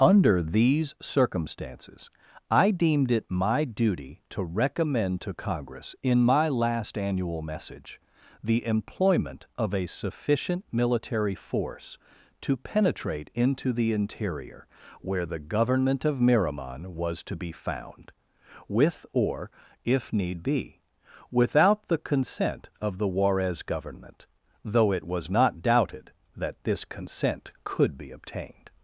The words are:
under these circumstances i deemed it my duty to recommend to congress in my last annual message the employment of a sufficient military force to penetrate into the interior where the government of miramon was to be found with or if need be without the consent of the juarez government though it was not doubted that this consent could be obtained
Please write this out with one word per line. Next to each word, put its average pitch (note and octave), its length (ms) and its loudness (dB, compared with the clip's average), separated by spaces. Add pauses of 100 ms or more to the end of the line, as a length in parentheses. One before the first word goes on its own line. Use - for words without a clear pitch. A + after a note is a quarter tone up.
under C3+ 400 6
these A#2+ 580 2
circumstances - 1080 -4 (400)
i D3+ 220 4
deemed D#3 400 4
it A2+ 180 2
my G#2 360 0
duty G#2 540 -2 (120)
to G#2 120 -4
recommend G#2+ 800 -2
to F#2+ 140 -8
congress C#2+ 680 -8
in B2 220 4
my C#3+ 260 2
last A#2+ 480 -2
annual F#2 460 -2
message D2+ 580 -12 (420)
the A2+ 220 0
employment A2 800 0 (140)
of G2 160 -2
a F#2 100 0
sufficient - 880 -2
military A2+ 640 0
force - 640 -6 (420)
to C3+ 160 0
penetrate G2 760 -2
into B2+ 360 0
the A2+ 220 0
interior F#2+ 720 -4 (360)
where F#2 260 -2
the E2 140 -6
government B2+ 680 0
of C#3 160 0
miramon E2 720 0
was E2+ 280 -4
to F#2 120 -6
be E2+ 160 -6
found - 600 -10 (580)
with B2 420 2
or F2 380 0 (340)
if B2 300 0
need F2+ 280 0
be C3+ 380 -4 (500)
without D3+ 580 4
the F3 100 2
consent - 720 -2 (100)
of G2 200 -4
the G#2 80 2
juarez F#2+ 540 2
government D2 680 -8 (360)
though G#2+ 300 4
it F2 100 0
was E2+ 260 -4
not G#2+ 320 2
doubted A#2 500 0 (260)
that D#2+ 260 -4
this G#2 220 -2
consent - 680 -6 (140)
could F#2+ 320 0
be C2+ 140 -10
obtained - 580 -12 (140)